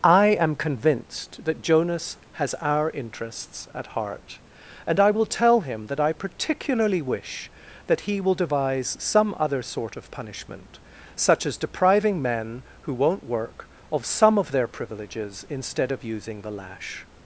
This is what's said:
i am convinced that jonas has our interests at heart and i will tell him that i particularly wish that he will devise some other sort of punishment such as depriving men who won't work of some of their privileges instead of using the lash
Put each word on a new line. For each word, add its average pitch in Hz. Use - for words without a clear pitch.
i 190
am 156
convinced 139
that 151
jonas 165
has 143
our 151
interests -
at 127
heart -
and 170
i 202
will 214
tell 233
him 117
that 135
i 151
particularly 214
wish -
that -
he 202
will 190
devise 135
some 214
other 143
sort 117
of 113
punishment -
such -
as 143
depriving 190
men 117
who -
won't 156
work 117
of 139
some 214
of 160
their 131
privileges 104
instead 131
of 127
using 110
the 107
lash 95